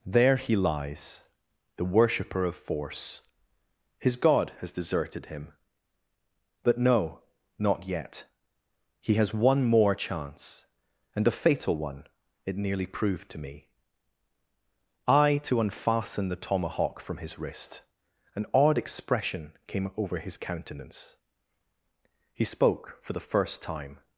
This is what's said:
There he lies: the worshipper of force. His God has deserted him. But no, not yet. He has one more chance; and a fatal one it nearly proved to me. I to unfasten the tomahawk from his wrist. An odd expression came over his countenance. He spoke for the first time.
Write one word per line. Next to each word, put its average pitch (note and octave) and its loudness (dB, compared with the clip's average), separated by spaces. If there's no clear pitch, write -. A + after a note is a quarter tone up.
There B2 6
he A#2 0
lies: D2+ -2
the F2+ -2
worshipper F#2+ 2
of F2 -2
force. - -4
His B2 2
God B2 2
has F2+ -8
deserted E2+ -2
him. D2 -10
But A#2+ 2
no, A#2 2
not G2+ 2
yet. F2 -6
He - 0
has G#2+ 2
one C3 4
more A2+ 4
chance; - -4
and G#2+ 2
a A2+ 6
fatal C3 0
one C#2+ -8
it F#2+ -4
nearly G2 -2
proved G2 -2
to - -10
me. C#2+ -12
I D3 6
to A#2+ 2
unfasten G#2+ 0
the F2+ -2
tomahawk F2 -2
from - -8
his - -8
wrist. - -10
An G#2+ -4
odd D3 4
expression - -2
came G2 -2
over F2+ -4
his F2+ -2
countenance. - -10
He A#2 0
spoke - 0
for - -12
the - -6
first - 0
time. C#2+ -8